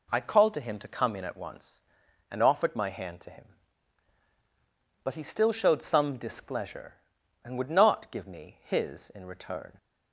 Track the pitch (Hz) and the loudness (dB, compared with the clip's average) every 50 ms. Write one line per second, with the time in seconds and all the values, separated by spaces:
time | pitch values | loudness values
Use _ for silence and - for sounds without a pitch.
0 | _ _ - 120 - - - 214 214 220 214 151 120 117 107 101 - - - - | _ _ -2 -2 -2 4 6 6 6 6 2 -4 -6 -6 -8 -8 -10 -12 0 0
1 | 131 117 104 98 92 87 - 90 90 82 - - - - - - _ _ _ _ | 0 2 2 -2 -6 -6 -8 -8 -10 -12 -12 -14 -20 -20 -20 -20 _ _ _ _
2 | _ _ _ _ _ _ - 107 113 131 143 - - - - 113 104 95 92 - | _ _ _ _ _ _ 0 4 4 4 6 4 -2 -2 -2 -2 -4 -4 -4 -6
3 | 95 87 85 87 - 85 - - - - - _ _ _ _ _ _ _ _ _ | -8 -8 -8 -12 -16 -16 -18 -18 -20 -20 -20 _ _ _ _ _ _ _ _ _
4 | _ _ _ _ _ _ _ _ _ _ _ _ _ _ _ _ _ _ _ _ | _ _ _ _ _ _ _ _ _ _ _ _ _ _ _ _ _ _ _ _
5 | _ 135 - 160 147 - - - 220 226 220 - - 180 156 139 - - - 151 | _ -8 -6 -6 -12 -8 0 2 2 2 2 4 4 4 4 4 2 2 2 4
6 | 147 143 135 120 - 110 - - - - 135 117 101 - - - - - - _ | 4 2 -2 -6 -6 -8 -8 -10 -10 -6 -4 -4 -4 -6 -10 -14 -14 -14 -20 _
7 | _ _ _ _ _ _ _ _ _ 123 127 127 127 131 160 185 214 220 - - | _ _ _ _ _ _ _ _ _ -8 -4 -4 -4 0 6 6 6 6 6 2
8 | - - - 110 87 98 90 82 78 87 - _ _ - 196 160 92 71 71 82 | -6 -10 -10 -10 -10 -8 -12 -14 -14 -16 -20 _ _ -2 -2 0 0 -2 -8 -12
9 | - - - 101 92 92 92 - - - 92 80 - - - - _ _ _ _ | -16 -16 -16 -14 -12 -12 -12 -14 -8 -8 -8 -8 -8 -14 -20 -20 _ _ _ _
10 | _ _ | _ _